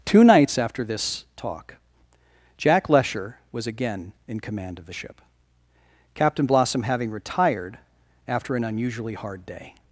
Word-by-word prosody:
Two 210 +2 +8
nights 225 - +8
after 125 0 -2
this 110 -3 -4
talk - - -11 0.8
Jack - - +3
Lesher 100 +6 +2
was 120 0 -7
again 110 -6 -6
in 110 -3 -8
command 95 -4 -9
of 85 - -21
the - - -16
ship, - - -12 0.9
Captain 150 -1 +1
Blossom 130 -1 +2
having 120 -1 -3
retired 105 - -2 0.5
after 135 - -4
an 120 - -1
unusually 115 0 -5
hard 95 -2 -11
day. - - -16
115 Hz, 140 wpm, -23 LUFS, 105-130 Hz, 0.9 s, Two